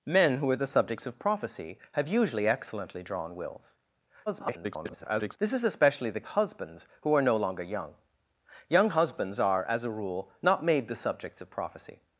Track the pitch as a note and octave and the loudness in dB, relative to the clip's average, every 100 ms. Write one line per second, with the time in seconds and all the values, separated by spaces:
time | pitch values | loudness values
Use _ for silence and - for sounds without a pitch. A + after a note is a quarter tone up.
0 | - F#3 E3 C3 C#3 B2+ C3+ B2+ G#2+ A2+ | 4 4 6 4 2 0 2 2 2 -4
1 | B2+ A#2+ G3+ G#3 - - D#2+ - - - | -6 -4 -2 -2 -4 -8 -12 -12 -8 -4
2 | C#3+ A3+ G3 G#2+ G#2 C3 - G#2+ F2+ F2+ | 0 2 2 2 2 0 -4 -8 -8 -10
3 | F2+ F#2+ E2 F2 E2 - - - _ _ | -6 -6 -6 -6 -8 -10 -20 -20 _ _
4 | _ - G#3+ F#3+ - E2+ G#2 - E2 - | _ -10 -8 -6 -6 -4 -6 -6 -10 -10
5 | - G#2+ G#2+ - G#3 B3+ A#3 - C#3+ - | -4 -2 -2 -2 -2 0 -2 4 4 4
6 | A#2 G#2 - G3+ G#3 - E2+ E2+ - _ | -4 -4 -2 -2 -2 -4 -12 -12 -20 _
7 | D3+ D3+ C3 A2 G2 F2+ F2+ G2+ D2+ - | 2 4 4 2 0 -4 -6 -6 -8 -14
8 | _ _ _ _ _ - _ E3+ G#3+ D#3+ | _ _ _ _ _ -20 _ 4 4 4
9 | E3 A#2+ F#2+ G#2 G2+ F#2+ - A#2 A#2+ G#2+ | 2 0 -4 0 2 2 0 -2 -2 -4
10 | G2 F2+ - _ F3 F#3+ E3 D3+ A2+ A2+ | -4 -4 -8 _ 2 4 2 2 0 -4
11 | A2 F#2+ F2 - F#2 - F2 - - - | -4 -4 -10 -12 -10 -6 -8 -8 -18 -20
12 | _ | _